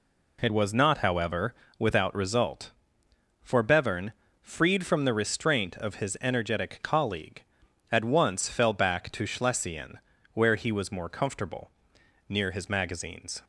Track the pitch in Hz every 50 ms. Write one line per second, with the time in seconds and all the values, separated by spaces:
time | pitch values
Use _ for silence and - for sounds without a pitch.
0 | _ _ _ _ _ _ _ - - 117 107 107 104 98 107 120 139 156 143 -
1 | - 98 90 87 85 85 87 85 98 117 - _ - _ _ _ 113 110 104 107
2 | 95 95 - 101 98 95 104 120 113 78 67 _ - - _ _ _ _ _ _
3 | _ _ _ _ _ _ _ _ _ - - 123 110 113 151 156 135 117 92 87
4 | 92 107 - _ _ _ _ _ _ - - - 160 180 190 196 170 - 180 151
5 | 139 131 117 107 104 - - - - 160 151 120 98 85 - - 107 107 - -
6 | 110 98 - - - 127 127 120 110 110 113 101 95 87 - - - - - 156
7 | 147 113 95 80 78 - - - _ _ _ _ _ _ _ _ _ _ 113 113
8 | 110 117 135 170 156 110 92 95 - - - - 120 113 107 - 101 92 87 90
9 | - - - - 113 - - - 120 123 120 - - 90 82 76 67 - - -
10 | _ _ _ _ _ _ _ 110 113 113 110 104 - 117 107 101 95 - 101 92
11 | 85 85 - - 139 135 - - 104 80 - - - - _ _ _ _ _ _
12 | _ _ _ _ _ _ 101 101 101 92 95 104 87 - 101 98 92 85 90 82
13 | - 82 82 78 - - - - -